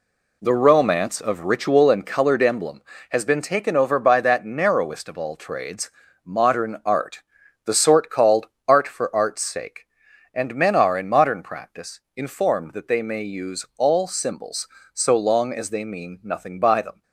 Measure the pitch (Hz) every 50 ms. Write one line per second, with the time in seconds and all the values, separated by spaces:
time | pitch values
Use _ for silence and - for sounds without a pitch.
0 | _ _ _ _ _ _ _ _ - 120 123 123 127 143 156 156 139 107 87 85
1 | 95 120 - - - 107 101 87 82 92 117 123 - 143 139 143 147 143 117 98
2 | 92 - - - 135 143 139 117 127 120 120 113 87 76 73 71 _ - - -
3 | - _ - 123 104 123 147 147 143 - 180 214 208 220 175 143 135 127 143 135
4 | 113 127 123 127 113 127 123 117 95 107 120 143 180 208 180 120 87 76 76 -
5 | - - 82 85 80 76 78 - - - 78 65 64 71 92 - - - _ _
6 | _ _ _ _ _ 87 92 110 117 123 123 120 113 110 107 - _ 104 104 78
7 | - - - - _ _ _ _ _ _ _ _ _ - 107 - - 156 156 160
8 | - - - 135 117 107 107 113 - _ _ _ _ - 135 143 139 - - -
9 | 113 - - 107 107 110 - - - - - - 60 - _ - _ _ _ _
10 | _ _ - _ _ _ _ 127 131 123 117 135 165 196 208 156 110 92 90 95
11 | 95 95 113 139 156 139 113 90 - - - 73 - _ _ 85 87 - - _
12 | _ _ _ 127 139 135 - - 196 180 120 92 82 80 80 104 - - 120 117
13 | 113 110 110 107 107 101 98 95 92 92 92 90 - _ _ - 123 143 165 180
14 | 185 180 - - - 127 - - - - - - - _ - - - _ _ -
15 | - - 123 113 104 107 110 117 120 123 123 110 113 98 110 107 107 110 101 90
16 | 87 90 90 90 - 101 90 - - 98 90 92 104 117 110 110 101 95 - _
17 | _ _